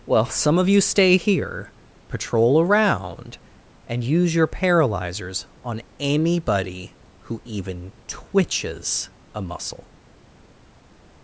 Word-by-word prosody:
"Well, 110 - +3
some 150 +5 +2
of 185 0 +2
you 200 +1 +6
stay 190 -1 +5
here: 190 +1 -2 0.4
patrol 120 +7 +2
around, 170 - +1 0.5
and 120 +1 -4
use 165 +7 +1
your 165 -1 +4
paralyzers 105 - -1 0.2
on 115 -2 -7 0.2
anybody 140 - -1 0.3
who 115 -1 -9
even 95 -4 -9
twitches 195 -4 -2 0.2
a 105 - -7
muscle." 90 -2 -9
125 Hz, 100 wpm, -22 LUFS, -, 0.5 s, you